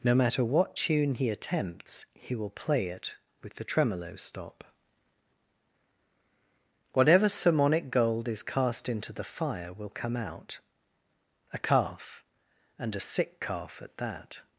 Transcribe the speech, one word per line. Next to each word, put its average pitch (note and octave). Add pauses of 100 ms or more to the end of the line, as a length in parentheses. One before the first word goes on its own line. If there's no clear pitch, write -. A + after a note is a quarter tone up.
No B2
matter B2+
what C#3
tune D3
he B2
attempts G#2
he -
will G#2+
play B2
it F2+ (280)
with -
the A2+
tremolo F2+
stop. - (2250)
Whatever E3
sermonic D3+
gold A#2
is A2
cast -
into A2
the -
fire F#2
will G#2
come A#2+
out F2 (920)
a -
calf G2 (540)
and A2+
a G2+
sick -
calf F2
at -
that. G#2 (180)